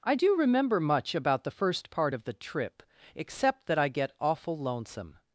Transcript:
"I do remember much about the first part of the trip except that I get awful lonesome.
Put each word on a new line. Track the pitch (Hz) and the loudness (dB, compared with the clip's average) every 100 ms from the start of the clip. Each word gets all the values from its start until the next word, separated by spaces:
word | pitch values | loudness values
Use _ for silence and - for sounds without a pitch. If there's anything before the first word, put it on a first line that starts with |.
"I | 220 | 0
do | 269 381 370 | 2 4 4
remember | 277 247 277 202 | 4 4 2 2
much | 151 147 - | 2 0 0
about | 165 143 135 | -2 0 0
the | 147 | -2
first | - 190 170 - | -2 -2 -2 -8
part | - 151 | -2 -2
of | 131 | -2
the | 127 | -8
trip | 113 - 156 110 - _ _ - | -10 -8 -6 -6 -8 _ _ -20
except | - 156 - 269 262 - | -12 -12 0 0 0 -2
that | 156 | 0
I | 143 | 2
get | 139 135 _ | 0 -4 _
awful | 147 160 - 160 | -2 -2 -4 -4
lonesome. | 135 123 113 - 85 71 _ | -4 -6 -8 -12 -12 -16 _